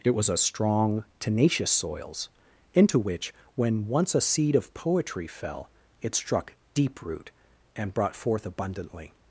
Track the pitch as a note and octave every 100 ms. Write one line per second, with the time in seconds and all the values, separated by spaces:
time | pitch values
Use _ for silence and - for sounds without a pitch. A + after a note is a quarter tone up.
0 | B2 A2+ G2+ F2 - - G#2+ G#2+ A2 G#2+
1 | - _ - G#2+ D#3 - F#2+ - E2+ D#2
2 | D2+ D#2 - _ _ _ _ - G3+ C3+
3 | G2+ F2 - - - - A#2 A2 G#2 C#3
4 | F#3 D3 - - D3+ C#3+ - - E3 F3+
5 | - F#2+ E2 - E2 - - _ _ _
6 | A2+ - - G#2+ - - _ C#3+ C3+ -
7 | E2+ D#2 - _ _ _ _ - G2+ G#2
8 | G2 - A#2+ A2 F#2 - F#2+ F#2+ E2 E2+
9 | D#2+ _ _